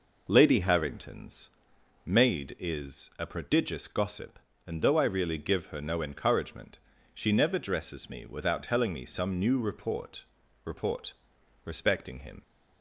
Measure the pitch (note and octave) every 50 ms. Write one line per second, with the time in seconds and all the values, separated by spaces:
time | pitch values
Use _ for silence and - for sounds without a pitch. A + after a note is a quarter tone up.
0 | _ _ _ _ _ - G2 A#2+ D#3 C#3 C3 G#2 F2 F#2+ F2+ E2+ D#2+ C#2+ A#1+ -
1 | - - G#1 G#1 G#1 G1+ - - - - _ _ _ _ _ _ _ _ _ _
2 | _ - F#2 A2+ B2+ B2+ F#2 D2+ C#2 C#2 - - F#2 F2 D#2+ D2 C#2+ C#2 C#2 -
3 | - - _ - E2 - - E2+ D#2 - D3 D#3+ D#3+ - D#2+ C#2 - - _ -
4 | G#2 F#2+ - - - - _ - _ _ _ _ _ - E2 D#2+ F2 C3 D3+ D#3+
5 | C#3+ A#2+ F#2+ F#2+ F2+ E2 D#2+ D#2 D2+ - G2 F2+ E2 - - D2 D2 D2+ E2 E2+
6 | D#2 D2 D2 - - A#2+ A#2+ G2 D2 - - A1+ G#1+ - - - _ _ _ _
7 | _ _ _ - - A2 G#2 A2 C#3+ E3 F#3+ F3 - G2 F#2 D#2+ - - C#2+ C2+
8 | - - - - A1+ - B1 D2 D#2+ F2+ E2 D2 C#2+ - A#2+ B2 B2 G2+ E2+ C2+
9 | B1+ - - - F2+ F#2+ F#2+ F2 F#2+ A#2 C3 C3 A2+ G#2 F2+ - - A2+ G2 C2+
10 | - - - - - _ _ _ _ _ _ _ _ E2 E2 - - G2+ - -
11 | - - - _ _ _ _ _ _ _ _ _ _ - - - - G#2 G2 F2+
12 | - - B1+ B1+ C2+ A1+ - - - _ _ _ _ _ _ _